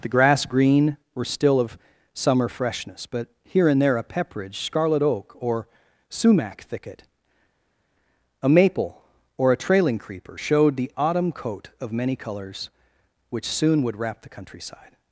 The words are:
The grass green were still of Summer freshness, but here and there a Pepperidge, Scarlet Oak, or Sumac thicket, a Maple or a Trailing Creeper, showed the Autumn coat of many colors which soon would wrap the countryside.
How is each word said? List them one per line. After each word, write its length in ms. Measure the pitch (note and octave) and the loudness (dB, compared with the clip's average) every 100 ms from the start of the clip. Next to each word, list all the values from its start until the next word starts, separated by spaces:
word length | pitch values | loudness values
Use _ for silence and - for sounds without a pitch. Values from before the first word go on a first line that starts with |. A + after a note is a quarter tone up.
The 80 | - | 0
grass 360 | B2+ C3+ C#3+ | 4 4 4
green 520 | - B2+ C3+ C#3+ D3+ C#3+ _ | 0 2 4 4 2 -2 _
were 100 | - | -10
still 340 | A#2+ - C#3+ C3+ | -8 0 2 2
of 180 | A#2 - _ _ _ | -2 -8 _ _ _
Summer 360 | - - B2+ A#2+ | -4 0 2 0
freshness, 560 | - B2 - - F#2 | -4 -6 -6 -14 -16
but 220 | - A#2+ A#2+ _ | -12 -10 -10 _
here 220 | _ F#3 E3+ | _ 2 4
and 140 | C3+ | 4
there 160 | C#3 A#2 | 2 0
a 60 | |
Pepperidge, 520 | - - F3+ G#2+ G2 | -4 -6 -6 -8 -10
Scarlet 460 | G2+ - D#3 D#3+ D3+ | -10 -6 -2 0 2
Oak, 340 | D3 G#2+ - - | 0 -2 -8 -8
or 280 | A#2+ A2+ - _ _ _ _ | -4 -4 -6 _ _ _ _
Sumac 520 | - A3+ G3 G#2 - | 0 4 4 0 -14
thicket, 420 | - A2 G#2+ - _ _ _ _ _ _ _ _ _ _ _ _ _ _ | -14 -12 -12 -18 _ _ _ _ _ _ _ _ _ _ _ _ _ _
a 80 | C3 | 4
Maple 520 | D#3+ F#3+ C3+ F2 - _ _ _ - | 6 6 2 -6 -8 _ _ _ 0
or 140 | C3 | 0
a 40 | B2 | 2
Trailing 420 | - F#3+ E3 A2 | 2 2 2 -2
Creeper, 400 | - F#2+ - F2 | -2 -2 -2 -14
showed 400 | - D3+ D3+ B2+ | 0 4 4 2
the 140 | B2+ - | -6 -2
Autumn 340 | D3 F3 F3 | -2 0 -2
coat 380 | - A#2+ G2 - _ | -4 -10 -10 -16 _
of 120 | A#2 | -8
many 240 | A2+ B2+ C3 | -4 -4 -6
colors 540 | A2+ G2+ G2 G2 - _ _ _ _ _ _ | -8 -10 -10 -14 -16 _ _ _ _ _ _
which 160 | A#2 - | -10 -8
soon 380 | - D#3 D#3 | 0 2 2
would 120 | B2 G#2 | -2 -4
wrap 260 | A2+ G#2 | -8 -8
the 80 | - | -18
countryside. 680 | - F#2 F2 - - - _ _ | -18 -18 -18 -18 -20 -20 _ _